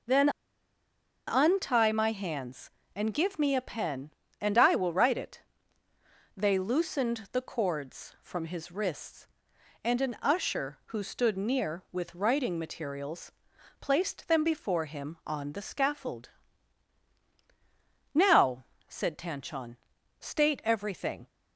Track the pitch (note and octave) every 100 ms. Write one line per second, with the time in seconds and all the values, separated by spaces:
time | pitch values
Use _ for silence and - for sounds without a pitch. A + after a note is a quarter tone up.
0 | - C4+ C#4+ - _ _ _ _ _ _
1 | _ _ - B3 D#4 F#4+ - A#3+ A3 A3
2 | A3 G3+ F#3+ D3 B2 - - _ _ -
3 | G#3+ G#3+ F#4+ - C#4+ C4+ C4 A3+ F3 C3
4 | D3 _ _ _ G#3 G3+ D4 A3+ F3+ E3
5 | B3 F3 - - _ _ _ _ _ _
6 | _ _ _ - G3+ F#3+ F#3+ C#4 E4 -
7 | A#3+ A3+ G3+ B3+ - - F#3+ D#3 C3+ -
8 | - _ - F3 D#3+ F3 - F3+ G#3 C#3+
9 | - - - _ _ _ - _ A#3 A#3+
10 | C4 - A#3 F4 - F3 C3+ C3 _ G#3+
11 | G3 - A#3+ F#3+ G#3 C4+ F3 E3+ _ F3+
12 | F3 F3 G#3 C#4+ B3 E3+ D#3+ - D3 C#3
13 | C#3+ F3 - _ _ _ - _ - C#4+
14 | F#4 - - D#4+ D#4 D#4 - F3 D3+ D3
15 | C#3+ E3 - D3+ C#3+ E3 - - C#4 D4
16 | E3 A#2 - _ _ _ _ _ _ _
17 | _ _ _ _ _ _ _ _ _ _
18 | _ C#4+ G4+ B3+ C3+ B2+ - _ _ -
19 | F#3+ D#3 F3 C#3 - C#3+ A#2+ A#2+ _ _
20 | _ _ - - D4+ C#4 A3 A3 G#3 F3+
21 | D#3 F#2+ A#2+ _ _